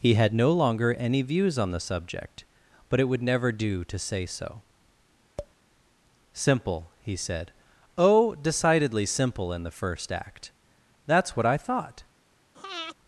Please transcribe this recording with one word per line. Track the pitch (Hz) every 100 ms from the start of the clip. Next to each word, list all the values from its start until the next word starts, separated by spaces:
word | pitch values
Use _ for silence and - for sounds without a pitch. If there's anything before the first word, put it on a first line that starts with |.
He | 123
had | 110 107
no | 113 127
longer | 175 135 110 117
any | 120 120 135
views | 127 170 196 135
on | 98
the | 87
subject, | - 90 87 - - - - _ _ _ _
but | 127
it |
would | 131 127
never | 123 127 123
do | 110 110 92
to | 87 92
say | - 98
so. | 90 - 82 - _ _ _ _ _ _ _ - - _ _ _ _ _ _ _ _
"Simple," | - - 127 98 82 82 _
he | - 92
said. | - 85 85 _ _ _ _ -
"Oh, | 185 214 233 147
decidedly | 151 156 170 160 143 110
simple | 101 - 131 113 90
in | 87
the | 85
first | - 95 82 -
act." | 87 - - - _ _ _ _ _ -
"That's | 165 - -
what | 113
I | 143
thought!" | - 254 - - - _ _ _ _ - 392 349 320 -